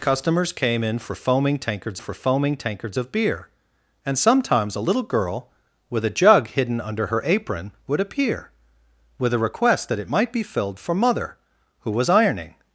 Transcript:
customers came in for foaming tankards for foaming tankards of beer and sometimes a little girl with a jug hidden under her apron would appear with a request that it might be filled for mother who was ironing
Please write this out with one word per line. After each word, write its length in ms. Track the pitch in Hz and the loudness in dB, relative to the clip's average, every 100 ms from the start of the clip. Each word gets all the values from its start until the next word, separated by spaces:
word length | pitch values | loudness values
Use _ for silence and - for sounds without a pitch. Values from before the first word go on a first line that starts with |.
customers 500 | - 135 170 170 175 | 0 0 0 0 -2
came 320 | - 123 117 | -2 -2 0
in 160 | 113 113 | -2 -4
for 160 | - | -6
foaming 440 | 95 - 131 139 143 | -4 0 2 2 -2
tankards 420 | - 104 113 92 | -4 -6 -8 -8
for 160 | - | -12
foaming 440 | 92 131 135 143 139 | -4 0 0 0 -2
tankards 420 | 113 104 110 127 | -6 -6 -6 -6
of 120 | 123 | -4
beer 360 | 220 214 87 - _ _ _ _ _ | -2 -2 -4 -10 _ _ _ _ _
and 140 | 143 135 | -6 2
sometimes 580 | - 262 - 120 107 104 | 4 4 4 0 2 -2
a 40 | |
little 240 | 120 233 | 0 -2
girl 460 | 214 117 90 104 - _ _ _ _ | 0 0 0 -4 -10 _ _ _ _
with 140 | 117 | -2
a 60 | 107 | -2
jug 380 | 98 190 190 113 | 4 6 6 4
hidden 320 | - 120 117 | -2 0 -2
under 260 | 110 107 98 | -4 -4 0
her 160 | 113 | 0
apron 480 | 147 208 - 90 98 _ - | 0 -2 -2 -6 -6 _ -4
would 140 | 147 | -2
appear 500 | 196 - 269 - - _ _ _ _ _ _ _ | -2 -2 -2 -2 -8 _ _ _ _ _ _ _
with 140 | 123 | 0
a 60 | 117 | 2
request 520 | 110 - 240 170 - | 0 2 2 2 0
that 120 | 104 | -4
it 80 | 92 | 0
might 240 | 151 247 | -2 0
be 100 | 233 | -4
filled 380 | 208 - 101 95 | -4 -4 -4 -6
for 140 | - | -4
mother 440 | 175 247 170 82 - _ _ _ _ | 0 0 0 -6 -12 _ _ _ _
who 120 | 113 | -4
was 180 | 107 127 | 0 4
ironing 460 | 196 220 101 80 - _ | 4 4 -2 -8 -16 _